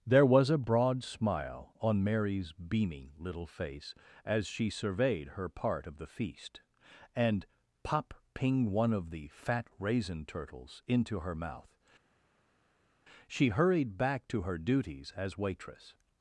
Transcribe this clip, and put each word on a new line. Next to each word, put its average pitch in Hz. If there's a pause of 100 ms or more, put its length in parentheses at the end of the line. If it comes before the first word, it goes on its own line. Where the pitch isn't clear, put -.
There 135
was 131
a 156
broad 123
smile 71
on 104
Mary's 101
beaming 82
little 85
face 73 (320)
as 107
she 110
surveyed 98
her 92
part 82
of 76
the 80
feast, - (520)
and 110 (380)
pop - (200)
ping 131
one 113
of 87
the 80
fat 120 (140)
raisin 98
turtles 69
into 117
her 87
mouth, 80 (1500)
she 131
hurried 143
back 127
to 107
her 87
duties 135
as 95
waitress. - (260)